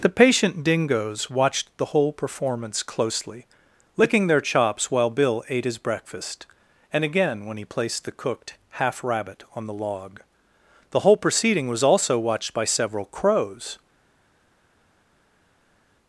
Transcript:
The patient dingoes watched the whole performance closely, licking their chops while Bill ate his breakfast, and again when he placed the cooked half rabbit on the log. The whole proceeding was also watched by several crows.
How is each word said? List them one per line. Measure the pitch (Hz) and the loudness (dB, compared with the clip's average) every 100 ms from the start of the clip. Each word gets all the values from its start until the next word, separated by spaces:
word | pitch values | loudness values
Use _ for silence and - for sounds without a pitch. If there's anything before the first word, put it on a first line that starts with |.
The | 185 | 0
patient | - 254 247 196 160 | 6 6 6 0 0
dingoes | 143 165 156 117 107 107 - | 0 2 2 0 0 -6 -4
watched | 127 131 - - - | 2 2 0 -8 -6
the | 131 | 0
whole | 156 143 | 2 0
performance | - 139 - 135 120 113 - | -2 -8 -4 -4 -4 -6 -8
closely, | - - 113 - - 113 - _ _ _ _ - | -6 -2 -2 -2 -10 -16 -20 _ _ _ _ 0
licking | 226 220 185 | 2 4 4
their | 147 | 2
chops | - 139 113 - - | 4 2 2 0 -2
while | 131 120 | 0 2
Bill | 117 139 113 - | 2 0 0 -4
ate | 127 | -4
his | 123 110 | -4 -6
breakfast, | - 104 - 92 - - - _ _ _ _ | -6 -6 -8 -12 -12 -14 -18 _ _ _ _
and | 156 | -4
again | 156 175 180 107 104 | -2 0 0 -2 -10
when | 107 | -12
he | |
placed | 104 - 117 - | -8 -6 -4 -6
the | - | -10
cooked | - 135 110 - - _ | -8 -6 -6 -12 -20 _
half | - 127 - | -4 -2 -2
rabbit | 127 113 95 95 - - | -4 -4 -4 -14 -14 -12
on | 110 | -10
the | |
log. | 104 107 98 95 98 _ _ _ _ _ _ _ | -6 -6 -6 -10 -20 _ _ _ _ _ _ _
The | 127 | 2
whole | 185 208 | 6 6
proceeding | 170 - 226 190 131 | 4 2 2 2 0
was | 117 | 2
also | 135 190 - 123 | 4 4 4 0
watched | 117 107 - | 0 -2 -4
by | 120 | -4
several | 110 - 110 107 98 | -2 -2 -2 -4 -8
crows. | - 196 208 101 98 - - _ _ _ _ _ _ _ _ _ _ _ _ _ _ _ _ _ _ _ _ _ _ | 0 2 2 -2 -8 -14 -16 _ _ _ _ _ _ _ _ _ _ _ _ _ _ _ _ _ _ _ _ _ _